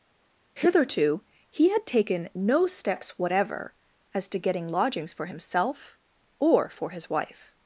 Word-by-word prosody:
Hitherto 270 Hz, -, +3 dB, 0.3 s
he 325 Hz, +3 st, +5 dB
had 430 Hz, +2 st, -1 dB
taken 200 Hz, -7 st, 0 dB
no 235 Hz, -, +2 dB
steps 370 Hz, -, +1 dB
whatever 185 Hz, +2 st, -1 dB, 0.4 s
as 195 Hz, -1 st, +3 dB
to 195 Hz, -, -3 dB
getting 180 Hz, -2 st, -2 dB
lodgings 170 Hz, -2 st, -1 dB
for 155 Hz, -, -8 dB
himself 180 Hz, -, -2 dB, 0.4 s
or 310 Hz, +3 st, +4 dB
for -, -, -8 dB
his -, -, -6 dB
wife. -, -, -5 dB
195 Hz, 135 wpm, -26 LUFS, 180-280 Hz, 0.4 s, he